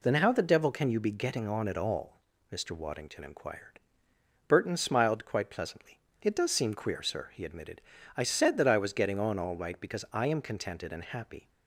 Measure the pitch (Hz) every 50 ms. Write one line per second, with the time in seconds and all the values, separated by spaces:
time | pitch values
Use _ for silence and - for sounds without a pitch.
0 | - 123 135 151 175 233 254 233 185 165 170 160 160 143 - - 151 131 113 113
1 | 107 110 104 101 - 127 - 123 110 101 104 110 110 101 90 85 90 110 101 73
2 | - - _ _ _ _ _ _ _ _ - - - - 87 80 80 76 73 73
3 | 76 76 - - 73 71 73 - - - - - - - _ - _ _ _ _
4 | _ _ _ _ _ _ _ _ _ _ 147 175 - 185 175 165 - - 147 120
5 | 117 110 110 107 - - - 107 101 - - - 82 - - - - - - _
6 | _ _ _ _ - 214 208 - 349 339 - - 135 107 104 - - 113 82 71
7 | - - - - - - - - 87 78 80 82 78 - - - - - - -
8 | - - - - 123 - - - - 330 277 165 143 131 110 104 98 101 - -
9 | 104 95 98 101 104 110 104 95 87 90 87 85 87 85 90 _ - - - 104
10 | - - - 107 120 143 156 156 - - 110 98 - 98 85 80 87 78 - 82
11 | 85 - - 85 - _ - - _ _ _ _ _